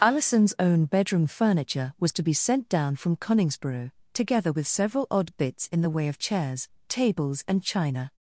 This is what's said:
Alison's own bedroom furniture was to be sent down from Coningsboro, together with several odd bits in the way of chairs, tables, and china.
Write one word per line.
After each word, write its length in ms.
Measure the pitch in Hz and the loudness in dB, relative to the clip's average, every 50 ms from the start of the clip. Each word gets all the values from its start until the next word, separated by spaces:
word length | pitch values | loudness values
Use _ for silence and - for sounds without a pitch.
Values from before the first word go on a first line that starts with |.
| 208 | 4
Alison's 520 | 226 262 302 - - 247 226 214 202 - | 4 2 2 0 2 4 4 4 4 2
own 280 | - 185 180 175 165 160 | 2 2 4 4 4 2
bedroom 420 | 147 - 190 202 - 196 175 160 | 2 2 0 0 2 2 2 2
furniture 640 | 147 - - 226 214 185 165 135 - - 139 131 131 - _ | 0 0 0 2 2 2 2 0 -2 -4 -6 -6 -6 -4 _
was 120 | 175 165 - | -4 -2 -2
to 100 | - 156 | 0 0
be 100 | 165 151 | 0 0
sent 340 | - - - 247 269 240 | 0 0 0 0 -2 0
down 280 | _ 196 160 147 143 139 | _ 0 0 0 0 -2
from 200 | - - 175 170 | -2 0 -2 -2
Coningsboro, 760 | - - - 226 220 185 151 - - - 139 127 123 120 127 _ - - _ _ | -2 0 0 2 2 2 2 -2 -4 -6 -6 -6 -6 -8 -10 _ -18 -20 _ _
together 380 | - 240 - 254 226 175 165 | -6 -2 0 0 0 0 0
with 140 | 147 156 147 | -2 -2 -4
several 400 | - - - 196 214 - 277 269 - | -2 -2 -2 -2 0 0 -2 -2 0
odd 200 | - 196 180 - - | 0 -2 -2 -2 -4
bits 300 | - 151 127 - - - | -4 -4 -4 -4 -8 -10
in 140 | - 170 170 | -4 -2 0
the 100 | 165 165 | 0 0
way 160 | 156 160 151 | 0 -2 -2
of 100 | 147 143 | -2 -4
chairs, 520 | _ - - 214 190 151 131 131 131 - _ - - _ | _ -6 -4 -2 -2 -2 -4 -6 -8 -10 _ -16 -20 _
tables, 560 | _ - 240 254 233 180 - 147 139 139 143 - | _ -4 0 0 0 0 0 -2 -2 -4 -6 -4
and 140 | - 190 196 | -2 -2 -2
china. 500 | - - - 202 160 143 131 127 127 139 _ _ _ _ | -2 -2 -2 -2 -2 0 -2 -4 -6 -8 _ _ _ _